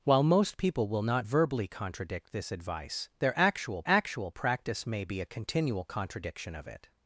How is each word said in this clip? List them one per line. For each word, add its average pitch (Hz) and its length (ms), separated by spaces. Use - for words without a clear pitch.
While 135 200
most 180 340
people 135 300
will 104 160
not 117 240
verbally 127 420
contradict 92 640
this 101 220
advice, 85 560
their 135 180
actual 156 500
actual 151 440
practice - 560
may 107 160
be 95 160
a 90 60
continual 117 580
contradiction - 720
of 73 140
it. - 180